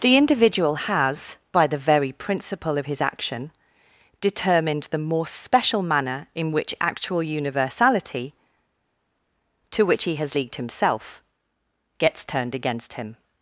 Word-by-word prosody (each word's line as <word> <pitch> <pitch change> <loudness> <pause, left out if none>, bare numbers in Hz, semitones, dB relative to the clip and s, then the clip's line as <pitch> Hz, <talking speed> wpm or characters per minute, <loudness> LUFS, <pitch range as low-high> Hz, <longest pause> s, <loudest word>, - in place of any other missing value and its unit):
The 255 +2 +8
individual 230 - +4
has, 135 +3 +1
by 170 -4 +5
the 150 - -3
very 140 -1 +2
principle 165 -1 -3
of 140 - -7
his 145 -1 -5
action, 135 +7 -3 0.7
determined 170 -7 +1
the 160 - -3
more 160 +1 -2
special 230 -5 +3
manner 145 -5 -1
in 160 -2 -4
which 155 - -1
actual 170 0 -1
universality, 145 - 0 1.4
to 215 - +3
which 180 - +2
he 170 -3 -1
has 150 -1 -5
leagued 135 -5 -3
himself, 120 -3 -2 0.8
gets - - +1
turned 125 -1 -4
against 125 -2 -4
him. 115 -2 -11
155 Hz, 130 wpm, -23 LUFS, 135-180 Hz, 1.4 s, The